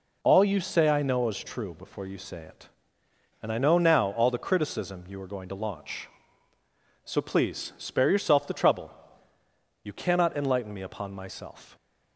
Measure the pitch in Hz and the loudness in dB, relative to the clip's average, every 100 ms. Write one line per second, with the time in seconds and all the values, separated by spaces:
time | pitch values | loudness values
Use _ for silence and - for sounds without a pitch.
0 | _ _ 127 160 202 196 - 175 156 147 | _ _ 4 6 6 0 0 2 4 2
1 | 139 127 120 104 - - 101 82 - - | 2 0 0 -2 -8 -6 -6 -8 -12 -10
2 | 95 95 - 85 80 - - _ _ _ | -8 -8 -10 -12 -12 -18 -20 _ _ _
3 | _ _ _ _ 113 113 139 175 170 147 | _ _ _ _ -4 0 4 4 6 4
4 | 101 107 120 120 - 185 156 - 92 90 | 2 2 2 2 0 0 0 -4 -6 -10
5 | 90 98 95 98 92 98 107 78 - - | -10 -10 -6 -8 -8 -4 -4 -6 -10 -12
6 | - _ _ _ _ _ _ _ _ _ | -14 _ _ _ _ _ _ _ _ _
7 | - - - 175 113 - - - - - | -4 -4 0 0 0 -4 -12 -12 -4 0
8 | 135 196 - 143 - 170 160 107 82 - | 2 2 4 2 2 2 2 2 -6 -18
9 | - _ _ _ _ _ _ _ 104 - | -20 _ _ _ _ _ _ _ -12 -4
10 | - 180 170 147 139 127 107 101 92 - | 0 2 2 0 0 0 -2 -8 -8 -8
11 | 101 98 95 - 95 - - - _ _ | -8 -6 -10 -10 -14 -16 -20 -20 _ _
12 | _ | _